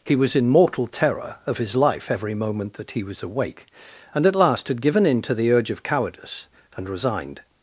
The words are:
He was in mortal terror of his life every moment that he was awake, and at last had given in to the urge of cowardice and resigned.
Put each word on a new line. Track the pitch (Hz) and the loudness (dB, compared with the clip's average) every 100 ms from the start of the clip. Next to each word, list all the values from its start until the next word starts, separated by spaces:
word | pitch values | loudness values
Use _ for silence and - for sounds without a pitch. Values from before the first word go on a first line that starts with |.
He | - | 0
was | 135 131 | 2 4
in | 139 120 | 2 6
mortal | 147 180 - 117 | 6 6 2 -6
terror | - 151 - - - | 0 0 0 -8 -10
of | - 123 | -6 -4
his | 110 | -2
life | 123 143 78 - | 2 2 0 -6
every | 113 107 | -4 -4
moment | 107 110 104 104 | -4 -4 -4 -6
that | - 107 | -10 -8
he | 120 | -8
was | 98 95 | -8 -10
awake, | 90 117 98 - - - - - - | -8 -4 -6 -8 -20 -20 -20 -20 -6
and | 151 | 2
at | 175 | 2
last | 190 170 113 - | 4 2 2 -2
had | 120 | 0
given | 139 202 | 2 4
in | 190 123 | 4 2
to | - | 0
the | 110 117 | 0 4
urge | 120 113 | 2 2
of | 101 | -6
cowardice | - 147 98 - - - - _ _ - | -2 -2 -2 -6 -16 -16 -18 _ _ -10
and | 95 | -8
resigned. | 92 127 101 69 71 _ _ | -4 -2 -4 -8 -14 _ _